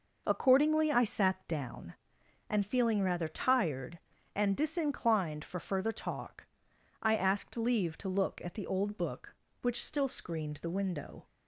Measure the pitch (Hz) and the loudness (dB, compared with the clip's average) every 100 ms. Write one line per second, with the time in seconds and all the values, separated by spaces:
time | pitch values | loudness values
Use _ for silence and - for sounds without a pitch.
0 | _ _ - 202 - 254 302 311 311 240 | _ _ -2 2 6 6 6 2 2 2
1 | 233 - 190 190 - 156 127 113 165 - | 2 2 2 0 -4 -4 -4 -8 -10 -14
2 | _ _ _ _ _ 208 202 247 233 214 | _ _ _ _ _ -2 0 2 2 2
3 | 190 175 160 - - 254 180 131 135 170 | 0 0 -2 0 2 4 2 -2 -6 -10
4 | _ _ _ - 202 196 311 - 302 - | _ _ _ 0 0 2 0 2 -2 0
5 | 233 214 170 151 - 175 - 190 202 - | 2 2 0 -4 -6 -8 -2 -2 -2 -2
6 | - 139 120 - - _ _ _ _ _ | -4 -4 -8 -14 -20 _ _ _ _ _
7 | 214 220 190 202 - 240 226 240 170 160 | 0 2 2 0 -4 -2 0 2 0 -2
8 | 190 185 185 - 175 - 180 185 208 214 | -2 0 0 -2 -8 -6 -4 -2 -2 -2
9 | 165 131 - _ _ _ 240 233 - 294 | -4 -4 -14 _ _ _ -4 -2 -4 -2
10 | 277 - - 165 151 147 170 190 196 160 | -2 -2 -4 -4 -4 -4 -4 -2 -2 -4
11 | - - - _ | -6 -14 -18 _